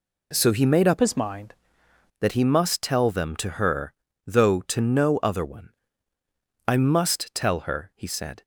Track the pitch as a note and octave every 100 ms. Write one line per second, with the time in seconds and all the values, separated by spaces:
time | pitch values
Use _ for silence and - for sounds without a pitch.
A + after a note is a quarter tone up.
0 | _ _ _ - B2 A2 C3+ D#3 F#3 E3+
1 | A#3+ - G#2 G2+ G#2 - _ _ _ _
2 | _ _ G#2+ A#2+ B2+ D3+ F3 - - B2+
3 | A#2+ F#2 D#2+ D#2+ D#2+ D2+ G2 C#2+ C#2+ _
4 | _ _ - A2+ G#2+ F#2 - - A#2 C3
5 | D3 D3 G#2+ F#2 D2 C2+ - _ _ _
6 | _ _ _ _ _ _ - B2+ C3 E3
7 | F3 - - - A#2 F2 D#2 D2 E2 _
8 | F#2+ - D#2+ -